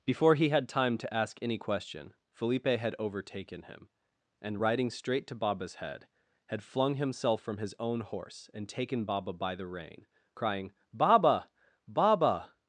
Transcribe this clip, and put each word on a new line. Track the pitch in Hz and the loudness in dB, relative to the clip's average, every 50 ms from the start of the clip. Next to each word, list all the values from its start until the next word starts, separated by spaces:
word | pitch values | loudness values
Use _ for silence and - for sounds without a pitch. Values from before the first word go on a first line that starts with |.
| _ | _
Before | - 127 - 160 160 156 | -2 0 6 6 6 8
he | 143 165 147 | 8 6 4
had | 147 147 131 | 4 2 2
time | - - 139 131 123 117 | 2 0 2 2 2 2
to | 113 - - - | 0 -2 -4 0
ask | 113 110 107 - - | -2 -2 -2 -2 -6
any | - 120 113 | -4 -4 -4
question, | 101 - - 101 101 - - - 78 73 104 - _ _ _ | -2 -2 -2 -2 -2 -2 -8 -12 -12 -12 -14 -18 _ _ _
Felipe | _ - 117 117 127 127 - | _ -4 0 0 0 0 2
had | 139 123 113 117 113 - | 0 0 2 0 -4 -4
overtaken | - 110 104 98 101 92 - - 101 92 - 90 85 85 | -2 -6 -4 -4 -6 -8 -8 -10 -10 -10 -10 -12 -14 -12
him, | - - - - _ _ _ _ _ _ _ _ _ _ _ | -14 -16 -18 -18 _ _ _ _ _ _ _ _ _ _ _
and | 107 107 104 101 | -8 -6 -2 0
riding | 110 110 120 123 127 120 | 2 2 2 2 0 -2
straight | - - - 131 127 139 - | -2 -4 -4 -2 -2 -2 -2
to | - 127 | -6 -6
Baba's | 107 113 104 101 92 92 85 - | -2 0 0 0 -2 -4 -10 -8
head, | - 90 78 71 - - _ _ _ _ _ _ _ _ | -8 -8 -8 -8 -10 -16 _ _ _ _ _ _ _ _
had | - 110 107 - | -8 -8 -6 -6
flung | - - 131 131 139 143 | -4 0 0 2 2 2
himself | 135 143 135 123 - - 123 113 110 | 0 -2 -4 -4 0 0 0 0 0
from | - - 107 | -2 -8 -6
his | 101 110 98 - | -6 -6 -8 -6
own | - 117 117 120 117 | -6 -4 -4 -2 -4
horse | 107 - - 92 87 - - - - - - | -4 -6 -8 -8 -8 -10 -16 -18 -20 -16 -12
and | 107 104 | -12 -12
taken | - - - 127 120 131 120 107 | -8 -6 -6 -4 -2 -2 -4 -2
Baba | 101 101 101 95 98 92 | 0 -2 -2 -2 -4 -6
by | 85 95 92 92 | -4 -4 -4 -4
the | 92 95 | -4 -8
rein, | 90 90 87 80 - - - - _ _ _ _ _ _ | -8 -8 -10 -10 -12 -16 -20 -20 _ _ _ _ _ _
crying, | - 123 110 101 98 95 95 _ _ _ _ - | -4 -2 -2 -2 -2 -6 -8 _ _ _ _ 0
"Baba! | 110 147 180 226 226 175 151 123 90 - _ _ _ _ _ _ _ _ | 2 6 6 6 8 8 6 4 4 -2 _ _ _ _ _ _ _ _
Baba!" | - 104 151 180 214 220 180 160 131 98 85 - - _ _ _ | -6 0 2 4 4 4 6 4 4 2 0 -4 -12 _ _ _